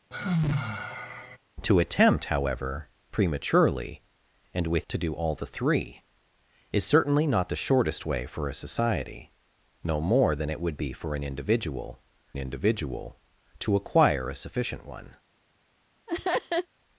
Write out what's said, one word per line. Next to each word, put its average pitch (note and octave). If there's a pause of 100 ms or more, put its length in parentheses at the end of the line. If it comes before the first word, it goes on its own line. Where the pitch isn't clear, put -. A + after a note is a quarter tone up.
(1600)
To G2
attempt, B2+
however, C#2 (220)
prematurely, E2+ (520)
and F2
with D#2+
to -
do D#2+
all D#2+
the -
three, A#2+ (680)
is -
certainly D3+
not G#2
the E2
shortest G#2
way C2
for D2
a C2+
society, - (500)
no D#2
more F#2
than D2
it C#2
would E2
be C#2
for D2+
an C#2+
individual C#2 (360)
individual, C2+ (420)
to G2+
acquire E2
a C#2
sufficient -
one. - (1800)